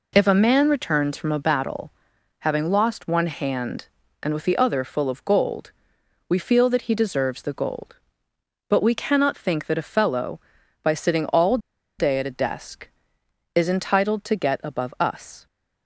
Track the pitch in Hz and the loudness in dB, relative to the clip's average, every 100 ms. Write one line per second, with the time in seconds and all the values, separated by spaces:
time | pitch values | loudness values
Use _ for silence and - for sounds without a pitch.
0 | _ 196 196 190 226 262 294 285 - 151 | _ 4 4 4 4 4 2 0 0 0
1 | 147 143 156 151 156 139 135 - - _ | 0 -2 -2 0 0 0 -2 -8 -12 _
2 | _ _ _ _ 156 147 160 202 226 - | _ _ _ _ -2 -2 0 0 0 -4
3 | - 170 170 143 139 131 120 - - _ | -2 -2 -2 -4 -4 -4 -6 -8 -14 _
4 | _ _ 151 151 185 180 254 139 131 - | _ _ -6 -2 -2 2 0 0 -4 -4
5 | 139 131 - 202 127 - - _ _ _ | -4 -4 0 0 0 -6 -12 _ _ _
6 | _ _ _ 180 - 240 247 240 - 220 | _ _ _ -4 2 4 4 0 -2 -2
7 | 214 139 131 127 - 139 131 50 - _ | 0 0 -2 -4 -8 -4 -6 -6 -12 _
8 | _ _ _ _ _ _ _ 208 220 233 | _ _ _ _ _ _ _ 2 2 0
9 | - 285 285 - - 156 - 160 - - | 0 2 2 0 -2 -2 -2 -4 0 0
10 | 202 123 - 165 _ _ _ _ 156 156 | 0 -2 -4 -10 _ _ _ _ -2 0
11 | - 160 156 165 175 247 - _ _ - | 0 0 2 2 2 0 -4 _ _ -2
12 | 151 135 135 123 123 - - - - _ | 0 0 -4 -4 -4 -4 -14 -20 -20 _
13 | _ _ _ _ _ 175 170 185 - 196 | _ _ _ _ _ 0 0 -2 2 2
14 | 202 214 - 214 139 139 151 135 127 - | 2 -4 -2 -2 0 -2 -4 -6 -6 -2
15 | 175 175 - - _ _ _ _ | -2 -2 -18 -20 _ _ _ _